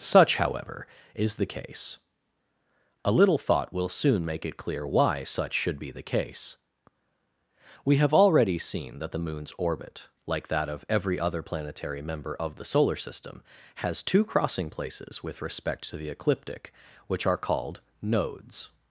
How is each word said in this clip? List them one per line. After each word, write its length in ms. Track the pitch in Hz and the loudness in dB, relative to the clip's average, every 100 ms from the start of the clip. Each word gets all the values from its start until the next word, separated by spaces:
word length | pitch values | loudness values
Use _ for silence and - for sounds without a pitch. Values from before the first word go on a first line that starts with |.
Such, 340 | - 196 170 - | 8 8 8 4
however, 500 | 76 - - - - - - | 0 -2 -6 -12 -12 -20 -14
is 220 | - 107 | -2 -2
the 100 | - | 0
case. 540 | 98 - - - - - _ _ _ _ _ _ _ _ _ _ | -4 -4 -8 -8 -8 -10 _ _ _ _ _ _ _ _ _ _
A 60 | - | 2
little 260 | 120 196 156 | 6 6 4
thought 340 | - 80 65 | 4 2 2
will 160 | 92 90 | -2 -2
soon 380 | - 147 104 | 2 4 4
make 220 | 82 80 82 | 2 -2 -6
it 100 | - | -6
clear 280 | - 73 71 | -4 -4 0
why 360 | 98 139 71 | 2 4 0
such 300 | 67 - 73 | -4 -4 -2
should 240 | - 92 73 | -2 -2 -4
be 140 | 73 | -8
the 100 | 67 | -10
case. 560 | - 117 78 - - - _ _ - _ _ _ _ _ _ _ - - | -2 -2 -2 -6 -10 -12 _ _ -20 _ _ _ _ _ _ _ -20 -4
We 120 | 139 143 | 2 4
have 140 | 147 | 6
already 460 | 156 196 156 107 85 | 8 8 8 6 2
seen 400 | - 82 65 64 | -2 -4 -6 -6
that 140 | 78 | -6
the 80 | 82 | -4
Moon's 340 | 82 76 76 - | -4 -4 -8 -2
orbit, 480 | 87 80 - - - _ | -2 -2 -6 -16 -20 _
like 220 | - 80 - | -4 -4 -2
that 220 | 78 76 | -2 -2
of 160 | 73 - | -6 -2
every 300 | 107 95 92 | 0 0 0
other 240 | 87 82 | 0 -2
planetary 580 | 76 80 76 - 76 71 | -6 -6 -6 -6 -6 -6
member 320 | 76 78 73 - | -6 -6 -6 -6
of 180 | 82 | -6
the 100 | 71 | -6
Solar 300 | - 147 123 | -2 2 2
System, 480 | 78 - - - - _ - - | 0 -6 -10 -12 -16 _ -20 -20
has 260 | - 90 85 | -6 -4 -2
two 240 | - 196 | 2 2
crossing 460 | 214 - 139 - 80 | 4 0 0 -2 -6
places 500 | - 69 - - - | -6 -6 -8 -12 -10
with 180 | 80 - | -10 -8
respect 480 | 80 - - 71 - | -8 -4 -6 -6 -10
to 60 | 78 | -8
the 120 | 76 | -8
ecliptic 640 | 73 - 135 - - - _ - - | -2 -2 -2 -4 -12 -14 _ -20 -20
which 220 | _ 92 95 | _ 0 0
are 100 | 90 | 0
called 440 | - 73 62 87 _ _ | 0 0 -2 -10 _ _
"Nodes." 680 | 104 110 73 - - - - _ _ | 0 0 0 -6 -12 -12 -12 _ _